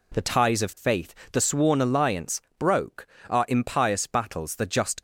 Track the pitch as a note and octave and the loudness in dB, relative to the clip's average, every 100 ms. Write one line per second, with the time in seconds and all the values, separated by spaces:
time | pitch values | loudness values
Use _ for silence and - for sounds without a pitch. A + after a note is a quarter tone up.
0 | _ - - C3 A#2+ A2+ G#2+ - - G#2 | _ -4 0 2 2 2 -2 -2 -2 -2
1 | D#2+ - - C3 - C#3+ D#3 C#3+ B2+ C#3 | -4 -18 -4 -2 0 2 2 4 2 2
2 | C#3+ F#2 - - _ _ D#3+ E3+ D2 - | 0 -2 -4 -10 _ _ 0 0 -2 -14
3 | - - - A#2+ A#2+ B2 A#2+ - A#2+ G2+ | -20 -20 -2 0 2 0 0 0 0 0
4 | - A#2+ A2 E2+ D#2 - - - G#2 - | -2 -4 -4 -8 -8 -6 -2 0 -2 -4